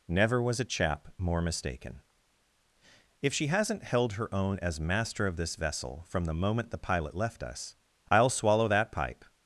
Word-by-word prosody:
Never 110 Hz, +8 st, +4 dB
was 120 Hz, -1 st, 0 dB
a -, -, 0 dB
chap -, -, -1 dB
more 85 Hz, -2 st, -1 dB
mistaken. 75 Hz, -6 st, -5 dB, 1.2 s
If 140 Hz, -2 st, +1 dB
she 155 Hz, +2 st, +1 dB
hasn't 210 Hz, +5 st, +1 dB
held 120 Hz, -2 st, +1 dB
her 110 Hz, 0 st, -5 dB
own 95 Hz, 0 st, 0 dB
as 85 Hz, -2 st, -3 dB
master 100 Hz, +5 st, 0 dB
of 95 Hz, -, -3 dB
this 85 Hz, 0 st, -3 dB
vessel 65 Hz, +7 st, -5 dB
from 90 Hz, -1 st, -2 dB
the 80 Hz, -, -3 dB
moment 110 Hz, +7 st, -1 dB
the -, -, -6 dB
pilot 85 Hz, -5 st, -2 dB
left 115 Hz, -7 st, -4 dB
us, 60 Hz, -1 st, -9 dB, 0.3 s
I'll -, -, +8 dB
swallow 110 Hz, -2 st, +4 dB
that 110 Hz, +1 st, +3 dB
pipe.' -, -, -5 dB
100 Hz, 180 wpm, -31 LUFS, 85-115 Hz, 1.2 s, I'll